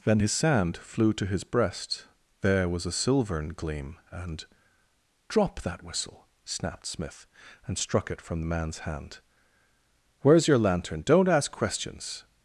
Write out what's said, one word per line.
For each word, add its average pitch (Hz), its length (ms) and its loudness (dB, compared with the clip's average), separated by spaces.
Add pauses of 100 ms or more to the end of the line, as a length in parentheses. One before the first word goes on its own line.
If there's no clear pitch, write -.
Then 110 160 4
his 104 140 2
sand 107 460 2
flew 110 360 0
to - 120 -4
his 92 180 -2
breast; - 600 -2 (360)
there 95 260 4
was 87 180 -2
a 85 60 -2
silvern 98 580 0
gleam 76 480 -6 (140)
and 87 340 -10 (840)
"Drop - 340 0
that - 200 -8
whistle!" - 460 -10 (160)
snapped - 420 -8
Smith - 400 -10 (400)
and 95 100 -6
struck - 360 -2
it 85 100 -10
from 82 200 -6
the 80 60 -4
man's 82 340 -4
hand. 76 400 -10 (1000)
"Where's 156 260 8
your 139 100 6
lantern? 90 440 0
Don't 185 280 4
ask 151 200 2
questions!" - 760 -6 (180)